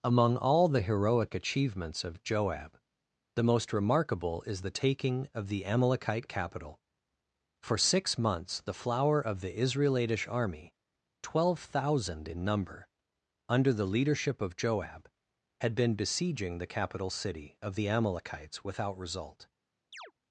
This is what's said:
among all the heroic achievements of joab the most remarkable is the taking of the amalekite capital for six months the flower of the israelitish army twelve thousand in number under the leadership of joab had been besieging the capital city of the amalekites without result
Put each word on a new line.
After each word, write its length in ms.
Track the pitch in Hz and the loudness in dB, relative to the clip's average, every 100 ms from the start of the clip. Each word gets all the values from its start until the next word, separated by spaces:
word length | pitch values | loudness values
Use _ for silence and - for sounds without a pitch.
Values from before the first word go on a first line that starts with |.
among 320 | 123 120 117 | 6 6 6
all 320 | 120 127 156 175 | 4 4 6 6
the 140 | 131 | 4
heroic 540 | 92 104 104 120 107 | 2 2 4 4 2
achievements 680 | 92 - 139 139 92 82 - | -4 -2 0 0 -2 -6 -6
of 200 | 90 82 | -8 -8
joab 560 | - 107 101 78 76 _ _ _ _ _ _ | -2 0 0 -2 -8 _ _ _ _ _ _
the 80 | - | 2
most 280 | 117 117 - | 4 4 2
remarkable 720 | 107 101 143 165 90 87 85 - | 0 2 2 2 -2 -2 -4 -6
is 160 | 95 | -6
the 80 | 92 | -6
taking 580 | - 135 139 135 127 135 | 0 0 0 -2 -2 -4
of 140 | 117 101 | -8 -4
the 180 | 104 92 | -4 0
amalekite 600 | 117 127 127 - 110 - | 2 2 2 -2 -4 -4
capital 540 | 104 85 - 76 - _ _ _ _ _ _ _ _ | -4 -4 -8 -14 -16 _ _ _ _ _ _ _ _
for 180 | - 110 | -2 0
six 400 | - 190 - - | 4 2 0 0
months 460 | 113 87 80 - | 2 0 -4 -10
the 100 | - | -8
flower 500 | 101 123 120 143 151 | -6 -2 2 2 2
of 200 | 113 95 | 0 -4
the 200 | 92 107 | -6 0
israelitish 680 | 127 131 143 131 117 110 - | 0 2 2 2 0 -2 -2
army 480 | 120 110 78 - _ _ _ _ _ | -2 -2 -4 -14 _ _ _ _ _
twelve 380 | - 160 175 170 | -4 0 2 0
thousand 680 | - 139 139 151 92 80 78 | -4 -2 2 0 0 -8 -8
in 160 | 87 | -4
number 420 | 95 104 92 - - _ _ _ _ _ - | 0 0 -2 -8 -18 _ _ _ _ _ 0
under 240 | 123 135 | 4 4
the 160 | 107 98 | 2 0
leadership 520 | 110 143 143 - - | 2 2 0 -2 -2
of 160 | 98 87 | -6 -2
joab 540 | 117 107 80 - - _ _ _ _ _ | 0 0 -4 -12 -20 _ _ _ _ _
had 120 | 120 | -2
been 220 | 113 120 104 | 2 2 2
besieging 640 | 104 - 175 131 92 87 | -2 -2 -2 -2 -4 -6
the 140 | 87 | -6
capital 380 | - 95 92 95 | -4 -4 -4 -6
city 480 | - 104 80 73 _ | -4 -6 -6 -12 _
of 140 | 107 | -6
the 140 | 98 104 | -2 0
amalekites 720 | 113 110 85 - 80 78 - | 2 2 -2 -6 -12 -12 -10
without 340 | 101 - 101 95 | -8 -6 -6 -6
result 520 | 90 92 76 - - _ _ _ _ - - _ _ | -8 -8 -10 -16 -20 _ _ _ _ -18 -18 _ _